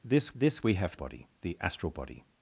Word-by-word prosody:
This 145 Hz, +3 st, +3 dB
this 145 Hz, +4 st, +3 dB
we 110 Hz, -2 st, +5 dB
have 90 Hz, -3 st, -2 dB
body 65 Hz, -3 st, -11 dB
the 85 Hz, -1 st, -5 dB
astral -, -, -2 dB
body." 60 Hz, 0 st, -11 dB
90 Hz, 200 wpm, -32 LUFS, -, -, we